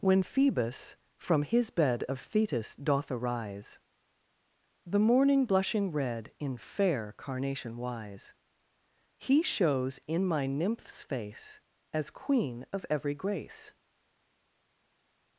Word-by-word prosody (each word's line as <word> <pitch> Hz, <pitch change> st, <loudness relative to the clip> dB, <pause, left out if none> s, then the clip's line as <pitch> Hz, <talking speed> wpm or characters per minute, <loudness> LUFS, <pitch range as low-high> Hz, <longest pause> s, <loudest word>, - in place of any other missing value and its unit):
When 190 Hz, 0 st, +5 dB
Phoebus 185 Hz, -, +1 dB, 0.2 s
from 155 Hz, -4 st, +2 dB
his 235 Hz, +8 st, +2 dB
bed 130 Hz, -8 st, +2 dB
Of 135 Hz, -1 st, -3 dB
Thetis 150 Hz, -, -1 dB
doth 140 Hz, 0 st, 0 dB
arise, 115 Hz, -5 st, -4 dB, 1.1 s
The 205 Hz, +4 st, +1 dB
morning 265 Hz, +5 st, +6 dB
blushing 195 Hz, -1 st, +2 dB
red 120 Hz, -7 st, -3 dB
In 135 Hz, -4 st, -4 dB
fair 135 Hz, -, 0 dB
Carnation 130 Hz, -1 st, -5 dB
wise, 115 Hz, -5 st, -7 dB, 0.8 s
He 285 Hz, +4 st, +4 dB
shows 135 Hz, -, +1 dB
in 165 Hz, +5 st, +1 dB
my 155 Hz, -7 st, +1 dB
Nymph's 170 Hz, +12 st, -2 dB
face 110 Hz, -7 st, -7 dB, 0.3 s
As 155 Hz, -1 st, -2 dB
Queen 140 Hz, -, -1 dB
of 195 Hz, -1 st, -5 dB
every 150 Hz, -1 st, 0 dB
grace. 205 Hz, -, -5 dB
145 Hz, 110 wpm, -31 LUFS, 125-200 Hz, 1.1 s, morning